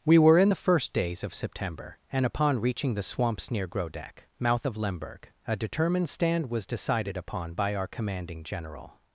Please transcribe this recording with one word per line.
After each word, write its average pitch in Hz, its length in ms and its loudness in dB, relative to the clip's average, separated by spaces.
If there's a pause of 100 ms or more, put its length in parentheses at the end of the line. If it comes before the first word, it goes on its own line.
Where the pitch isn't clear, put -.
We 160 140 8
were 160 220 10
in 196 100 6
the 208 80 4
first - 380 2
days 87 320 -2
of 95 100 -6
September, - 640 -6 (140)
and 131 120 0
upon 139 360 2
reaching 123 340 0
the 101 80 -2
swamps - 480 -2
near 101 160 0
Grodeck, 85 600 -6 (100)
mouth 120 300 0
of 110 100 -2
Lemberg, 95 540 -4 (180)
a 113 80 -2
determined 165 540 -2
stand 165 400 0
was 113 160 -4
decided 110 500 -2
upon 85 380 -6
by 101 200 -2
our 95 140 -2
commanding 90 560 -6
general. 80 560 -10 (140)